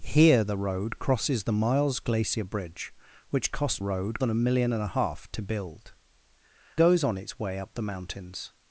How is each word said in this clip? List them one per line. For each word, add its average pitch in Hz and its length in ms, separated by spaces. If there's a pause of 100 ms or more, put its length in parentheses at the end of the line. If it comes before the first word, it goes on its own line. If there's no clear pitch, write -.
Here 147 420
the 101 140
road 98 400
crosses 127 460
the 113 100
Miles 127 460
Glacier 113 440
bridge 92 480 (380)
which - 220
cost - 300
road 98 400
than 123 100
a 110 60
million 123 380
and 107 100
a 104 60
half 95 420
to - 100
build, 98 520 (800)
goes 165 300
on 107 120
its - 220
way 95 200
up 95 160
the 113 80
mountains. 92 720 (160)